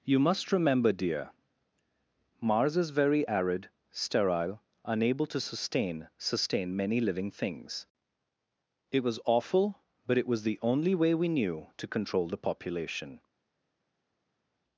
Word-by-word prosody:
You 135 0 +4
must 170 +11 +3
remember, 140 - +5
dear, 90 -4 -3 1.1
Mars 115 +7 +2
is 175 -2 +2
very 145 0 +3
arid 90 +1 -1 0.2
sterile 95 +2 0 0.2
unable 115 +7 +1
to 140 -2 -3
sustain 80 -8 -3
sustain 90 +1 0
many 105 +5 +1
living 100 -2 -1
things. - - -6 1.1
It 135 -1 +3
was 120 -2 -1
awful, 185 - +2 0.3
but 125 - +3
it 125 - +2
was 115 -3 0
the 110 -1 -1
only 145 +11 +2
way 165 -1 +4
we 170 +2 +1
knew 90 - -1
to - - -8
control 95 -5 -1
the - - -5
population." 85 -4 -5
115 Hz, 125 wpm, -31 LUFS, 95-145 Hz, 1.1 s, remember